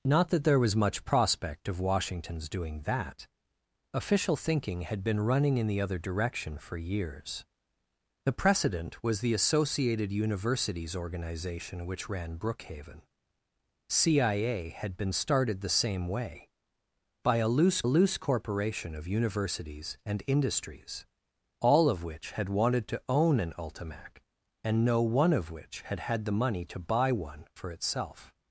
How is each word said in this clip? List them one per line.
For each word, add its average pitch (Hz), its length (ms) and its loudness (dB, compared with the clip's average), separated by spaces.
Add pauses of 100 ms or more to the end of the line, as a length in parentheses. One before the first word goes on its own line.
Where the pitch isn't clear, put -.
Not 151 260 4
that 151 140 2
there 143 160 6
was 113 160 4
much 104 300 2
prospect 101 600 2
of 92 120 -4
Washington's 90 720 -2
doing 80 320 -4
that. - 460 -4 (680)
Official 190 420 2
thinking 120 460 -2
had 95 220 -4
been 107 160 2
running 131 380 4
in 113 100 2
the 101 120 2
other 95 200 0
direction 92 580 -2
for - 200 -8
years. 82 680 -4 (800)
The 131 60 4
precedent - 720 0
was 110 180 0
the 117 140 2
Associated 117 760 0
Universities 101 840 -2
organization 85 920 -6
which 92 240 -6
ran 85 300 -6
Brookhaven; 78 640 -8 (880)
C 156 300 4
I 113 140 4
A 104 360 -2
had 92 280 -8
been 95 160 -2
started 120 480 0
the - 160 -2
same 95 300 -2
way, 92 420 -6 (720)
by 120 160 4
a 113 120 4
loose 160 360 4
loose 165 320 4
corporation 104 760 -2
of 78 140 -8
universities 95 960 -2
and 104 220 -2
industries - 800 -2 (540)
all 147 280 6
of 87 160 -2
which 78 280 -10
had 98 180 -2
wanted 113 360 2
to - 220 -6
own 143 320 4
an 85 140 -2
ULTIMAC 80 680 -10 (420)
and 113 220 4
no 120 160 4
one 127 320 4
of 87 180 0
which - 320 -12
had - 180 -6
had 113 260 -4
the 101 120 2
money 107 280 0
to - 120 -10
buy 120 320 0
one 78 440 -4
for 90 160 -8
itself. - 640 -6 (160)